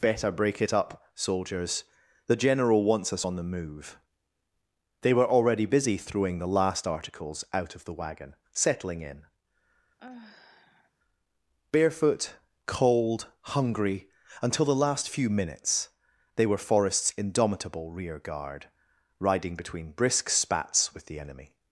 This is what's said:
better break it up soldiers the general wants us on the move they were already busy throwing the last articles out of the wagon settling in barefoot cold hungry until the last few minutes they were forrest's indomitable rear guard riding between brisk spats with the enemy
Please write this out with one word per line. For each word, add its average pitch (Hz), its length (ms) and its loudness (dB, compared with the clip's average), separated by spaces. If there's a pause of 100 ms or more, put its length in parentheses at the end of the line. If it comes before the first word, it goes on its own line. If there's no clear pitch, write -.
better 110 300 0
break 104 320 0
it 107 100 0
up - 300 -2 (100)
soldiers 92 720 -4 (420)
the 120 100 4
general 120 480 4
wants 104 280 2
us 92 140 -4
on 90 100 -2
the 87 100 -6
move 82 540 -8 (1040)
they 123 140 4
were 123 120 6
already 113 380 4
busy 123 320 2
throwing 92 420 -2
the 90 160 -2
last 95 320 2
articles 78 640 -8
out 92 220 -4
of - 100 -18
the 87 80 -10
wagon 78 420 -10 (180)
settling 92 480 -2
in 73 240 -12 (2500)
barefoot 156 640 2 (320)
cold 117 640 2 (280)
hungry 107 520 0 (320)
until 127 240 0
the 139 180 2
last 143 260 -2
few 127 200 -2
minutes 92 600 -2 (480)
they 113 100 4
were 101 220 0
forrest's 101 480 2
indomitable 95 720 -2
rear 85 280 -8
guard 71 480 -10 (520)
riding 92 360 0
between 80 380 -10
brisk - 360 2
spats - 680 0
with - 120 -16
the 76 120 -12
enemy 69 380 -16 (140)